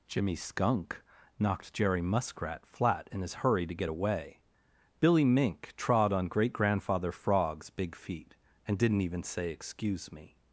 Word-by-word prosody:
Jimmy 95 Hz, -3 st, -1 dB
Skunk -, -, -1 dB, 0.4 s
knocked 100 Hz, -4 st, -1 dB
Jerry 95 Hz, -4 st, +2 dB
Muskrat 110 Hz, +8 st, -3 dB
flat -, -, +1 dB
in 100 Hz, -, -5 dB
his 90 Hz, -, -6 dB
hurry 90 Hz, -, +2 dB
to 85 Hz, +1 st, -7 dB
get 80 Hz, -, -3 dB
away. 95 Hz, +6 st, -3 dB, 0.6 s
Billy 160 Hz, -1 st, +7 dB
Mink 125 Hz, -, +3 dB
trod 110 Hz, -4 st, +4 dB
on 95 Hz, -2 st, +1 dB
Great 110 Hz, +6 st, +1 dB
Grandfather 100 Hz, -4 st, +1 dB
Frog's 90 Hz, -5 st, 0 dB
big 90 Hz, -4 st, -6 dB
feet -, -, -11 dB, 0.3 s
and 105 Hz, -, 0 dB
didn't 110 Hz, -3 st, +3 dB
even 90 Hz, -2 st, -3 dB
say 85 Hz, -1 st, -4 dB
"Excuse 95 Hz, +4 st, -5 dB
me." 75 Hz, -1 st, -18 dB
95 Hz, 155 wpm, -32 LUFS, 85-105 Hz, 0.6 s, Billy